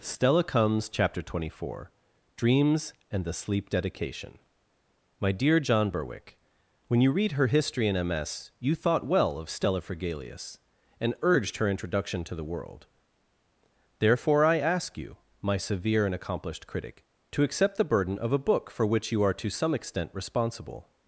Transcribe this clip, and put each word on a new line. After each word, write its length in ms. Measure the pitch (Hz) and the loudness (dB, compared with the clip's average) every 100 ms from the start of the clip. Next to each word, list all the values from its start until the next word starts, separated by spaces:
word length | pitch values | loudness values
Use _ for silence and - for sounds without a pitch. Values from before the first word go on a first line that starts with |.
STELLA 400 | - - 127 165 | -12 0 4 4
COMES 460 | 165 120 107 110 - | 2 2 4 2 -2
CHAPTER 320 | - 95 - | 0 0 0
twenty 380 | 82 87 80 - | -6 -6 -6 -8
four. 320 | 76 50 - _ _ _ _ | -8 -8 -12 _ _ _ _
DREAMS 580 | - 120 131 147 156 - - _ | 0 2 4 4 2 -2 -16 _
AND 120 | 98 | -4
THE 100 | 85 | -4
SLEEP 360 | 82 - 101 - | -6 -2 -2 0
DEDICATION 680 | 95 90 - 71 - - - _ _ _ _ _ _ _ _ | -2 -2 -6 -8 -8 -14 -18 _ _ _ _ _ _ _ _
My 120 | 98 | -2
Dear 280 | 95 139 160 | 2 4 4
John 320 | 135 113 104 | 4 2 2
Berwick, 480 | 85 65 53 - _ _ _ _ _ _ | -2 -6 -10 -14 _ _ _ _ _ _
When 140 | 120 | 4
you 100 | 131 | 4
read 220 | 151 214 | 4 0
her 120 | 143 | 0
history 420 | 127 147 - - 107 | 2 2 0 0 2
in 80 | |
M 160 | 95 87 | 2 0
S. 380 | 80 73 - - _ | 0 -4 -8 -14 _
you 140 | 123 | -2
thought 320 | 160 175 165 | 0 0 0
well 320 | 123 180 101 73 | 0 2 2 -2
of 100 | 80 | -8
"Stella 320 | - 107 92 | -2 0 0
Fregelius" 800 | - 85 87 78 60 - - - _ _ _ _ | -4 -6 -4 -6 -10 -14 -16 -18 _ _ _ _
and 140 | 117 - | -4 0
urged 360 | 175 165 98 - | 2 2 0 -2
her 120 | 107 | 0
introduction 540 | 98 87 98 - 95 | 0 -2 -4 -2 -6
to 120 | 85 | -6
the 140 | 80 78 | -6 -6
world. 380 | 85 50 - - _ _ _ _ _ _ _ _ _ _ _ | -8 -10 -16 -20 _ _ _ _ _ _ _ _ _ _ _
Therefore 460 | 110 123 - 147 | 2 4 4 4
I 140 | 156 165 | 4 4
ask 380 | 143 180 - - | 0 -2 -6 -10
you, 200 | 67 - _ _ | -12 -14 _ _
my 160 | 101 98 | -2 -2
severe 480 | - 98 104 110 | -2 -2 0 2
and 100 | 101 | 2
accomplished 500 | 90 - 87 85 80 | -2 -6 -6 -6 -10
critic, 400 | - 92 60 - _ _ _ | -8 -8 -8 -16 _ _ _
to 100 | - | -2
accept 340 | 143 - 196 - | -2 2 0 2
the 60 | |
burden 360 | 170 107 90 98 | 2 2 2 -2
of 120 | 117 | 0
a 80 | 135 | 0
book 320 | 139 196 - | 2 0 0
for 160 | - 107 | -2 2
which 240 | 110 - | 2 0
you 100 | 110 | 2
are 100 | 101 | 2
to 180 | 92 107 | 2 -4
some 240 | - 160 | -2 -2
extent 360 | 135 - 92 82 | -2 -4 -6 -4
responsible. 800 | 95 - 123 117 - 78 - - _ | -8 -4 -2 -2 -4 -12 -14 -16 _